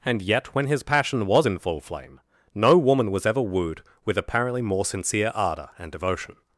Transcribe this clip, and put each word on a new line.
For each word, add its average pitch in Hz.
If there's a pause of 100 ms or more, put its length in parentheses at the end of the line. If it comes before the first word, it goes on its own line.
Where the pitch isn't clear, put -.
And 120
yet, 107
when 139
his 139
passion 135
was 123
in 95
full 80
flame, 65 (340)
no 117
woman 131
was 95
ever 113
wooed 90 (220)
with 107
apparently 123
more 95
sincere 104
ardour 80
and 85
devotion. 87 (200)